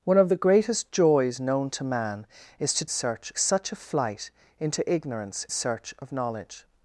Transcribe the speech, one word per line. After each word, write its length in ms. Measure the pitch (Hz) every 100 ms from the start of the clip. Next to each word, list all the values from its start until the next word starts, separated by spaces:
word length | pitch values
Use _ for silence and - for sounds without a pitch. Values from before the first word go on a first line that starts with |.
One 140 | - 190
of 120 | 180
the 120 | 180
greatest 500 | 185 202 214 220 -
joys 480 | - 160 147 127 123
known 300 | 131 135 139
to 120 | -
man 420 | 135 123 110 104 107 - - _
is 160 | 143
to 120 | - 156
search 460 | - 127 113 - -
such 340 | - 190 -
a 60 | 208
flight 540 | - 151 117 101 - _ _ _
into 240 | 156 151 -
ignorance 560 | 165 147 113 101 - -
search 460 | - 127 113 - -
of 140 | 135
knowledge. 560 | 135 120 110 87 - _ _